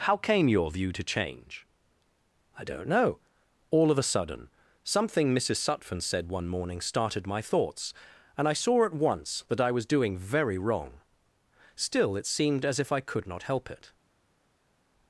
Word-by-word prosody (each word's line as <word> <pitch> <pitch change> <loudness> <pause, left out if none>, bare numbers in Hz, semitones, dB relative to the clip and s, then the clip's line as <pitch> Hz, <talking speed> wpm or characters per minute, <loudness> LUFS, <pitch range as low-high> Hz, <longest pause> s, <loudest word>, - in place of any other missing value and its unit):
"How 200 0 +5
came 200 -6 +4
your 95 -9 +3
view 95 +2 -3
to - - -6
change?" - - -4 0.9
"I - - -12
don't - - -9
know. - - +3 0.5
All 160 -1 +6
of 145 - +3
a 135 - +2
sudden. - - -2 0.3
Something 200 - +2
Missus 125 -1 +1
Sutphen 90 - -3
said 85 -1 -1
one 90 -1 -5
morning 90 0 -5
started 110 +1 -2
my 100 +2 -2
thoughts, 110 - -1 0.4
and 140 +2 +1
I 150 - +3
saw 235 +8 +4
at 210 -7 -1
once 130 - -1
that - - +1
I 125 -1 +3
was 120 -2 -1
doing 115 -7 +1
very 100 +3 0
wrong. 105 +2 -3 0.7
Still 100 - +1
it 100 - -7
seemed 145 -3 +1
as 140 0 0
if 145 - -2
I 140 - +2
could 110 -6 -6
not 90 -1 -10
help 130 -1 -3
it." - - -16
125 Hz, 170 wpm, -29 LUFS, 95-150 Hz, 0.9 s, All